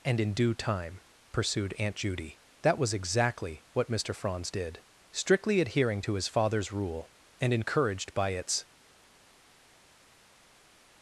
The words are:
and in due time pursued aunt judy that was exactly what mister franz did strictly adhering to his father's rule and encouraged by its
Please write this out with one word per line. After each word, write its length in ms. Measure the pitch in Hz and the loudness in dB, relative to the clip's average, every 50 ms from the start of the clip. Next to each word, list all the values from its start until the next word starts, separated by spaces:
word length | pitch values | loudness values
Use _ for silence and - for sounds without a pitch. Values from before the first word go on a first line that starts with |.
| _ | _
and 160 | 143 120 113 | 2 2 2
in 140 | 107 107 101 | 2 2 2
due 220 | 110 120 117 110 | 2 2 2 2
time 460 | - - 123 107 92 85 82 90 92 - - - - - - | 0 -2 -2 -2 -2 -4 -8 -12 -14 -18 -20 -20 -20 -20 -4
pursued 440 | - 120 107 - - 110 101 95 - | -2 0 0 0 0 0 -2 -2 -2
aunt 180 | - 107 104 98 | -2 -2 -2 -2
judy 440 | - - 104 92 85 80 76 - - - - - - - | -2 -4 -2 -2 -4 -8 -10 -14 -20 -20 -20 -20 0 2
that 160 | 147 175 - | 2 4 4
was 120 | 139 107 | 0 0
exactly 720 | 107 98 92 87 92 117 117 120 - - 104 87 78 - - - - | 0 -4 -4 0 2 2 2 2 0 -4 -8 -8 -8 -12 -16 -4 -2
what 140 | 127 120 | -2 0
mister 280 | - 117 104 - - 104 | 0 -2 -2 -2 -4 -6
franz 340 | - - 101 90 90 87 | -4 -4 -4 -4 -4 -6
did 340 | - - 101 87 82 82 - - - - - - - | -6 -4 -4 -4 -4 -8 -12 -20 -20 -20 -20 -20 -12
strictly 500 | - - - - 185 190 - 214 208 190 | -8 -8 4 4 4 4 4 2 2 2
adhering 440 | 160 113 - 147 131 117 104 101 | 2 2 4 2 4 4 2 0
to 140 | - - 104 | 0 0 -2
his 120 | 95 90 | -2 -2
father's 460 | - - 117 110 107 110 107 95 - 101 | 0 2 2 4 4 2 0 -2 -2 -2
rule 400 | 101 101 87 80 80 - - - - - - - - | -4 -2 -2 -4 -6 -10 -12 -20 -20 -20 -20 -6 -2
and 140 | 135 123 123 | 0 2 2
encouraged 600 | 113 110 - - 156 139 110 95 98 - - - | 2 0 0 2 2 2 2 0 -4 -8 -4 -2
by 180 | 101 98 98 | 0 0 0
its 340 | 95 92 87 - - - - - - - - - - - - - - - - - - - - - - - - - - - - - - - - - - - - - - - - - - - - - - - - - - - | 0 -2 -2 -2 -4 -4 -4 -10 -20 -20 -20 -20 -20 -20 -20 -20 -20 -20 -20 -20 -20 -20 -20 -20 -20 -20 -20 -20 -20 -20 -20 -20 -20 -20 -20 -20 -20 -20 -20 -20 -20 -20 -20 -20 -20 -20 -20 -20 -20 -20 -20 -20 -20 -20